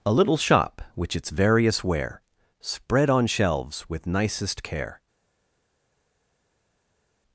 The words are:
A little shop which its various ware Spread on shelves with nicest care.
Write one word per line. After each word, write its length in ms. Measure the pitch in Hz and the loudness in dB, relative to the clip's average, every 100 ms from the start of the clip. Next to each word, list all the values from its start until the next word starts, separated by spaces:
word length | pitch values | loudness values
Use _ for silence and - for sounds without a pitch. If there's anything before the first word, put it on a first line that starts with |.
A 80 | 104 | 2
little 260 | 120 202 156 | 2 2 0
shop 440 | - 135 - - - | 2 2 2 -8 -14
which 200 | - 87 | -8 -4
its 140 | 87 - | -4 -6
various 540 | 76 101 113 113 104 | 0 4 4 4 0
ware 380 | 92 80 64 - _ _ _ _ | -2 -2 -4 -10 _ _ _ _
Spread 500 | - - - 127 143 | -12 -12 -2 2 4
on 180 | 131 117 | 2 2
shelves 580 | - 95 73 65 - - | 2 0 0 -4 -12 -8
with 160 | 80 | -8
nicest 560 | 87 92 107 - 98 - | -2 -2 -2 -4 -6 -8
care. 400 | - 78 60 - _ _ _ _ _ _ _ _ _ _ _ _ _ _ _ _ _ _ _ _ _ _ _ | -8 -8 -8 -12 _ _ _ _ _ _ _ _ _ _ _ _ _ _ _ _ _ _ _ _ _ _ _